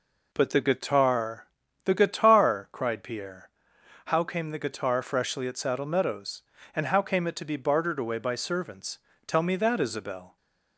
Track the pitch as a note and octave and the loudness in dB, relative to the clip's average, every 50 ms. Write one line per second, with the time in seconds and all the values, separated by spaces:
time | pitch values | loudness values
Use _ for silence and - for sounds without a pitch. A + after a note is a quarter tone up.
0 | _ _ _ _ _ _ _ - C#3 - - D3 A#2+ C#3 C3 - - - C#3+ C#3 | _ _ _ _ _ _ _ 0 2 4 4 2 2 2 0 0 0 2 4 4
1 | C3+ C3 B2+ A#2+ A2+ A2+ A2+ G#2+ - _ _ _ _ _ _ _ _ - F#3+ F#3 | 4 4 2 0 -2 -4 -8 -12 -16 _ _ _ _ _ _ _ _ -2 4 4
2 | G#3 G3 - - - A3 A3 G#3+ F3 B2 G#2+ G2 G2+ _ - - C3+ A#2+ A2+ G#2 | 4 2 4 4 6 8 8 8 6 4 2 0 -4 _ -8 -4 -2 -2 -2 -4
3 | - - A#2 G#2 G2 G2 F#2 F#2 - _ _ _ _ _ _ _ _ - - - | -6 -8 -8 -8 -8 -10 -12 -16 -20 _ _ _ _ _ _ _ _ -20 -20 -20
4 | _ - D#3+ E3 E3+ - - E3+ D#3+ D#3 D3+ D#3 - C#3 C3+ - - C3 B2 B2+ | _ 0 0 0 0 0 -4 -6 -4 -4 -6 -6 -6 -6 -6 -2 -2 0 0 0
5 | B2 - - B2+ B2 - - C#3 B2+ B2+ B2 - - C#3 B2+ B2+ C#3+ D3 E3 F#3 | -2 0 -2 0 0 0 -4 -4 -4 -6 -6 -4 -4 -4 -4 -4 -4 -2 -2 0
6 | F#3 C#3 G#2 G2+ G2+ - - - _ _ _ - - - _ E3 D#3 C3 E3+ G3+ | 0 -2 -4 -6 -10 -14 -14 -14 _ _ _ -20 -20 -8 _ -6 -2 0 0 0
7 | G3 - G3 F#3 F3 E3+ D#3+ - E3 D3 D3+ C3+ B2 D3+ C#3+ D#3 E3 F3 D#3+ C#3 | 0 2 -2 0 0 -2 -6 -6 -6 -6 -6 -2 0 2 2 2 2 0 -4 -2
8 | A#2 A2+ A2+ A2+ G#2+ B2+ B2 A#2 - - F3 F3+ F3 - G2 F#2+ - - - - | -2 -2 -4 -2 -2 -4 -4 -4 -4 -4 -4 -4 -4 -8 -12 -12 -12 -12 -12 -14
9 | _ _ _ _ _ - - D#3+ E3+ F3+ F#3 F3 G#3+ A3+ A#3+ G#3+ D3 A2 G#2+ A2 | _ _ _ _ _ -2 0 0 2 2 0 2 2 0 2 0 -2 -2 -2 -6
10 | G2 G2+ F#2+ F#2 F#2 F2+ _ _ _ _ _ _ _ _ _ | -6 -6 -10 -10 -12 -18 _ _ _ _ _ _ _ _ _